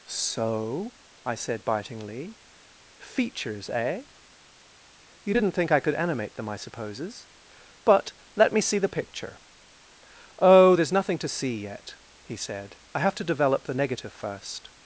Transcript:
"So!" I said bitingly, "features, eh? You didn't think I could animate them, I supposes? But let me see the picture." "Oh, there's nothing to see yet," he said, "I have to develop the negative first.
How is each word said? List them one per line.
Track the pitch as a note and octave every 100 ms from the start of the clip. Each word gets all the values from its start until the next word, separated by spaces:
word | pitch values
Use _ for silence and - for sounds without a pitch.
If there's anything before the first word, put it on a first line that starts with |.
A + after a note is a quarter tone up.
"So!" | - - - - A2+ A2 A2 C#3 A3 - - -
I | B2
said | A2+ - A2+
bitingly, | - G#2+ G2+ A2+ G#2+ A2+ F3+ A3+ - - - - - -
"features, | - - A#3+ - B2 G#2 -
eh? | A#2+ A#2+ F#3+ D4 - - - - - - - - - - -
You | -
didn't | A3+ G3+
think | F#3 E3
I | D3
could | D3+
animate | D3+ E3+ C3 G#2 -
them, | G#2+
I | G#2
supposes? | - - G#2+ G#2 F3+ - - - - - - -
But | - G3+ - - - -
let | G#3+
me | A3
see | G3+ G#3
the | F#3
picture." | - - - - - - - - - - - - - - -
"Oh, | F#3 F#3+ F#3
there's | F3+ D#3
nothing | G3 F#3+ E3+
to | D3+
see | - C3+ A2
yet," | G2+ G2+ - - - -
he | - A2+
said, | - G2+ G2+ - -
"I | -
have | F3+
to | -
develop | E3 C#3+ C#3+ C3+
the | -
negative | C3 C#3 B2+ G#2
first. | - A2 G2 - - - -